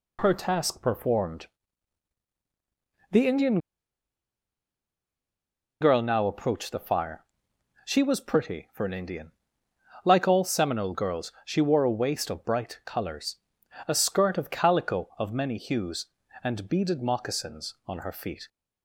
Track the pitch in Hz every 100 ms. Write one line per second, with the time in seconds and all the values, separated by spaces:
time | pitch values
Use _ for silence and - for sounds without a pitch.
0 | _ - 202 185 - 180 - - 127 104
1 | 127 113 90 80 - _ _ _ _ _
2 | _ _ _ _ _ _ _ _ _ _
3 | _ 208 262 269 277 196 - _ _ _
4 | _ _ _ _ _ _ _ _ _ _
5 | _ _ _ _ _ _ _ _ 156 123
6 | 117 113 104 - 131 101 - 113 - 92
7 | 82 78 _ _ _ _ _ _ - 269
8 | 277 269 - - - 82 - - 101 92
9 | 90 82 80 _ _ _ _ _ _ -
10 | 180 185 190 185 180 - 151 117 98 90
11 | 98 85 - - - - 147 151 131 110
12 | 127 147 - 104 - 117 113 - - 123
13 | 92 76 - - _ _ _ - - 151
14 | - - 196 180 - - 175 180 - 98
15 | 82 - 104 120 139 110 - 127 90 82
16 | - _ _ - 127 113 98 180 185 156
17 | 123 123 - - - - - - - 90
18 | 92 - 95 80 - _ _ _